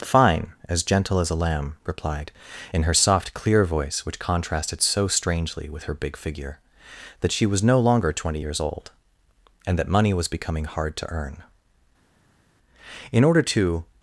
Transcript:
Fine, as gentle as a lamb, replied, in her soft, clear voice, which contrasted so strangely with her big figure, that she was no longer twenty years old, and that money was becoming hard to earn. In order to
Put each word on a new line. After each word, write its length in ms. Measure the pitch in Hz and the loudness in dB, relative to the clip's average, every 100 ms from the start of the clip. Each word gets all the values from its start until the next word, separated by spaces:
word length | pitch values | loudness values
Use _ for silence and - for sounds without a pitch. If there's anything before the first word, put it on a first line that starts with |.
Fine, 460 | - 131 123 80 - - - | 4 6 6 4 -4 -14 -4
as 140 | 85 | -2
gentle 380 | - 98 95 95 | 2 2 2 0
as 100 | 85 | 2
a 60 | |
lamb, 400 | 82 85 76 71 76 | 0 0 0 -4 -8
replied, 460 | - - 78 73 76 - - - - | -10 -6 -6 -6 -8 -16 -20 -18 -4
in 120 | 87 | 0
her 100 | 78 | 2
soft, 400 | 82 - 95 - | 2 4 2 0
clear 300 | - - 107 | -4 2 4
voice, 420 | 92 78 69 - - | 4 0 -2 -6 -8
which 140 | - | -8
contrasted 600 | - 87 - 80 - 76 | -2 -2 -2 -4 -4 -2
so 280 | - - 98 | -2 0 0
strangely 600 | - - 85 80 - 73 | 0 0 -2 -2 -6 -10
with 160 | 76 | -10
her 100 | - | -8
big 220 | 73 73 - | -6 -6 -6
figure, 440 | 82 69 69 - _ _ - - - - | -8 -8 -10 -12 _ _ -20 -20 -20 -4
that 140 | 87 | -2
she 120 | - | 0
was 200 | 110 98 | 2 4
no 160 | 110 131 | 4 6
longer 320 | 117 120 82 | 6 4 2
twenty 280 | 76 82 78 | -2 -4 -4
years 220 | 76 73 | -6 -4
old, 320 | 76 - - _ _ _ _ _ _ _ | -4 -6 -14 _ _ _ _ _ _ _
and 140 | - 85 | -2 -2
that 80 | - | 2
money 260 | 98 107 | 2 4
was 140 | 92 82 | 2 -2
becoming 380 | 82 - 80 | -4 -4 -4
hard 320 | 78 - 78 - | -4 -4 -4 -6
to 120 | - | -8
earn. 340 | 82 69 - - _ _ _ _ _ _ _ _ _ _ _ _ _ - - - | -6 -6 -10 -20 _ _ _ _ _ _ _ _ _ _ _ _ _ -20 -20 0
In 100 | 117 | 4
order 200 | 143 165 | 6 6
to 420 | - 113 92 82 - _ | 2 2 2 0 -6 _